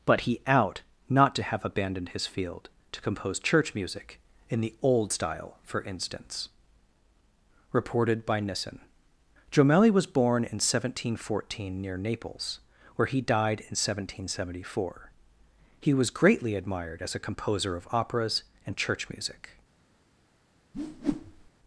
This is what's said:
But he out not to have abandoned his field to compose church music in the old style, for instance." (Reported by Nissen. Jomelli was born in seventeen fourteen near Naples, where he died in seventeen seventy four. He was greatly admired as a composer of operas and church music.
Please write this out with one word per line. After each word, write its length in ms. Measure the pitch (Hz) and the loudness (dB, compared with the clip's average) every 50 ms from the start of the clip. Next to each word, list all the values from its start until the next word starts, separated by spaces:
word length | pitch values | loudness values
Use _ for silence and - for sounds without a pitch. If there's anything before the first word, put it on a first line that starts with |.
| _ | _
But 160 | - 117 101 | 4 4 4
he 200 | - 123 117 - - | 4 -2 -2 -2 2
out 340 | 131 139 135 107 90 - - - _ _ _ _ _ | 4 4 4 4 2 -2 -10 -18 _ _ _ _ _
not 260 | 127 135 139 131 - | 6 6 6 6 4
to 80 | 123 104 | -4 -4
have 220 | - 113 104 - | -4 -4 -4 -4
abandoned 440 | 104 - 104 98 95 95 92 90 90 | -4 -2 -2 -2 -2 -4 -6 -8 -8
his 180 | - - - | -6 -8 -8
field 420 | - - 101 92 87 85 - _ - _ _ _ _ | -6 -4 -6 -6 -6 -8 -12 _ -20 _ _ _ _
to 100 | - - | -16 -6
compose 380 | - 113 104 - - - - - | -4 -4 -4 -2 -4 -4 -4 -2
church 360 | - - - 156 143 - - | 0 4 4 4 2 2 -4
music 440 | 110 92 82 - 101 - - - - _ _ _ _ _ _ | -6 -6 -6 -8 -12 -14 -16 -20 -20 _ _ _ _ _ _
in 120 | 131 113 | -2 -2
the 140 | 110 113 - _ | -2 -2 -4 _
old 320 | - 135 127 117 107 98 | 4 4 4 4 2 0
style, 480 | - - 98 82 78 82 82 90 - _ | -2 -4 -2 -4 -4 -6 -10 -14 -16 _
for 200 | _ - - 107 | _ -6 -6 -6
instance." 680 | - 101 95 85 - - - - - - - - - - _ _ _ _ _ _ _ _ _ _ _ _ _ _ _ _ _ _ _ _ _ _ _ _ | -4 -4 -8 -8 -8 -8 -10 -12 -12 -12 -10 -10 -10 -12 _ _ _ _ _ _ _ _ _ _ _ _ _ _ _ _ _ _ _ _ _ _ _ _
(Reported 520 | - 123 - - - 117 117 113 113 113 110 | -2 0 0 2 0 2 2 2 2 0 0
by 160 | - 110 104 | -2 -2 0
Nissen. 400 | 104 101 90 - - 104 - - - _ _ _ _ _ _ _ _ _ _ _ _ - | -2 -2 -4 -6 -6 -8 -10 -16 -20 _ _ _ _ _ _ _ _ _ _ _ _ 2
Jomelli 400 | - 156 139 139 151 180 220 233 | 4 6 6 8 8 8 8 8
was 160 | 196 190 185 | 6 6 2
born 380 | - - 139 123 120 120 120 117 | 2 2 4 4 4 4 2 0
in 140 | - 110 104 | -2 -2 -2
seventeen 580 | - - - 120 107 123 127 - - 120 113 | 0 0 0 0 -2 -2 -6 -4 -4 -4 -4
fourteen 640 | - - - 110 98 - _ - - 101 95 92 92 | -4 -4 -2 -4 -4 -2 _ -10 -8 -8 -6 -6 -6
near 160 | 98 95 92 | -6 -6 -6
Naples, 640 | 92 98 113 117 - - - - - - - - - _ _ _ _ - - _ | -4 -2 -4 -4 -4 -6 -12 -10 -8 -8 -8 -8 -10 _ _ _ _ -20 -10 _
where 120 | - 117 | 0 0
he 140 | - 131 135 | 2 2 -2
died 400 | 117 - 117 110 107 110 110 104 - - | 0 2 2 2 2 2 0 -2 -6 -6
in 60 | 101 | -4
seventeen 540 | - - - 101 101 98 92 - - 95 92 | -2 -2 -2 -2 -4 -6 -8 -8 -10 -8 -6
seventy 480 | - - 95 90 90 90 92 - - | -4 -6 -6 -6 -6 -10 -10 -4 -4
four. 340 | 113 95 85 - - - - - - - _ _ _ - _ _ _ - _ _ _ | -2 -2 -2 -6 -12 -20 -20 -20 -20 -20 _ _ _ -20 _ _ _ -20 _ _ _
He 120 | - 156 | 0 2
was 180 | 139 131 127 - | 4 4 2 0
greatly 440 | - - 156 190 233 - 120 113 104 | 2 4 6 6 6 4 0 -2 -2
admired 480 | 95 87 101 95 90 85 82 82 87 | -2 -2 -4 -4 -4 -4 -8 -8 -8
as 120 | 90 87 - | -8 -8 -8
a 100 | 104 - | -6 -6
composer 500 | - 101 - - - 107 95 - 98 87 | -6 -8 -4 -2 -2 0 0 0 -2 -4
of 140 | 85 - - | -6 -6 -2
operas 520 | - 117 110 - - 120 113 110 - - - _ _ _ _ | 0 0 0 0 -2 -2 -2 0 -2 -4 -6 _ _ _ _
and 120 | - 98 | -8 -6
church 320 | - - - 104 - - - | -4 -2 -2 -2 -4 -4 -10
music. 500 | - - - - - - - - - - _ _ _ _ _ _ _ _ _ _ _ _ _ _ _ _ _ _ _ _ _ _ _ - 302 311 311 - - 294 - - - - - - - - _ _ _ | -10 -10 -10 -10 -10 -12 -20 -20 -20 -20 _ _ _ _ _ _ _ _ _ _ _ _ _ _ _ _ _ _ _ _ _ _ _ -12 -12 -12 -12 -2 -2 -2 -2 -2 -8 -18 -20 -20 -20 -20 _ _ _